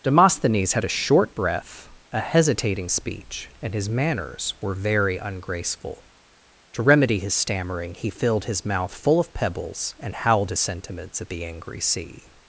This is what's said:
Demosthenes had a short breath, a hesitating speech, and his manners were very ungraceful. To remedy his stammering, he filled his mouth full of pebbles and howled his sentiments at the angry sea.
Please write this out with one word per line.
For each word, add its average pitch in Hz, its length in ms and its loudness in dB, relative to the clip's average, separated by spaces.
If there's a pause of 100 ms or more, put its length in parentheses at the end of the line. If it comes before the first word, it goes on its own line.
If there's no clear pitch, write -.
Demosthenes 135 680 4
had 110 100 2
a 95 60 -2
short - 460 4
breath, - 520 -4 (240)
a 110 100 -2
hesitating 113 680 0
speech, - 600 -6 (120)
and 104 140 -6
his 101 120 -2
manners 113 720 -2
were 98 140 -4
very 98 440 2
ungraceful. - 880 -6 (720)
To - 80 -4
remedy 127 380 6
his 101 160 -4
stammering, 90 580 -2
he - 160 -4
filled 110 360 0
his 104 200 -4
mouth 92 260 -2
full 160 280 2
of 170 140 -2
pebbles - 680 -4
and 104 160 -8
howled 107 340 2
his 85 100 -2
sentiments 87 600 -6
at - 80 -8
the 85 160 -6
angry 82 380 -10
sea. - 460 -6 (200)